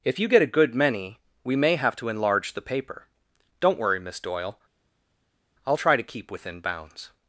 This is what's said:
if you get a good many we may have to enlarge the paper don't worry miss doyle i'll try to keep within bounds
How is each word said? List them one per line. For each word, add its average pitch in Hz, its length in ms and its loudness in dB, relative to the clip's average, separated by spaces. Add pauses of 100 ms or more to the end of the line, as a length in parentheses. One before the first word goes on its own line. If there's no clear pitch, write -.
if 139 140 -2
you 214 100 -2
get 220 140 8
a 151 60 4
good 143 260 4
many 117 460 -2 (240)
we 127 120 -2
may 151 200 2
have 139 220 0
to 117 120 -6
enlarge 107 440 0
the - 80 -8
paper - 460 -8 (520)
don't 185 180 2
worry 95 220 0
miss 90 200 -12
doyle 90 400 -6 (1040)
i'll 143 120 2
try 156 200 4
to 117 60 -2
keep - 300 -12
within 87 280 -10
bounds 82 520 -10 (160)